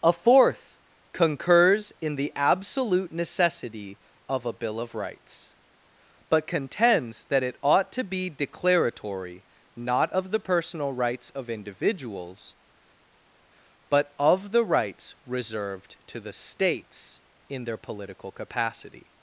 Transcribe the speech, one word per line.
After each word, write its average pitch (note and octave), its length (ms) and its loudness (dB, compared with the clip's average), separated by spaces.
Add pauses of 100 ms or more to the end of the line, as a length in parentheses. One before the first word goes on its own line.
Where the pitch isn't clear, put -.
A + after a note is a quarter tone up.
A E3 80 8
fourth A#3 680 4 (320)
concurs F3 880 4
in D3+ 160 -4
the C#3 180 -2
absolute F#3 760 0
necessity B2+ 880 -2 (300)
of B2 160 -2
a A2+ 80 -2
bill A2 260 -4
of A#2+ 140 -8
rights, - 640 -8 (720)
but D#3 180 2
contends D3 760 0
that C3+ 180 2
it B2+ 180 -4
ought F3 300 4
to B3 120 -4
be F#3 260 -4
declaratory A#2 1120 -2 (320)
not B2 360 0
of F#3 200 -2
the G#3 80 -2
personal D#3+ 540 -2
rights B2 360 -2
of B2 200 -10
individuals, G#2 1040 -6 (1300)
but C#3+ 300 2
of F#3 320 4
the A#3 140 2
rights B2 500 0 (100)
reserved G#2+ 720 -6 (100)
to - 120 -10
the G#2 140 -8
states - 880 -4 (280)
in C3 140 -6
their A2+ 140 -4
political G2+ 560 -10
capacity. - 800 -6 (100)